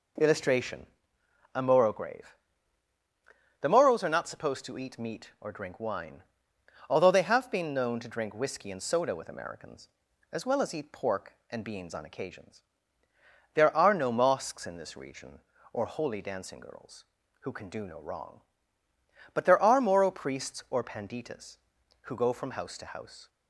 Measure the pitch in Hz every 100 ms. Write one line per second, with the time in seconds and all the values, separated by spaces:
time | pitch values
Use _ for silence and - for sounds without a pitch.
0 | _ - 151 151 - 127 - 64 - _
1 | _ _ _ _ _ 131 131 127 110 104
2 | 87 - - _ _ _ _ _ _ _
3 | _ _ _ _ _ _ 143 220 285 233
4 | 170 160 - - 156 131 - 131 131 -
5 | 113 104 - _ 104 98 92 - 110 95
6 | 80 71 _ _ _ _ _ - - 143
7 | 180 185 170 240 254 196 160 139 120 117
8 | 117 117 110 104 131 - 101 92 - 170
9 | 151 87 78 64 57 - - 57 - _
10 | _ _ _ 165 247 277 208 160 143 -
11 | 127 98 - _ _ 117 107 101 87 87
12 | 76 - 92 - - _ _ _ _ _
13 | _ _ _ _ _ - 156 156 185 196
14 | 127 117 131 131 - - - 85 76 -
15 | 67 67 67 69 _ _ - - 107 -
16 | 151 104 95 95 92 64 - - - -
17 | _ _ _ _ 139 - 95 110 98 80
18 | 76 87 - - _ _ _ _ _ _
19 | _ _ - - 185 180 202 269 226 196
20 | 190 - 143 135 - - - 127 117 110
21 | 101 120 113 - - - _ _ _ _
22 | - 120 123 123 135 117 87 - - -
23 | - - - _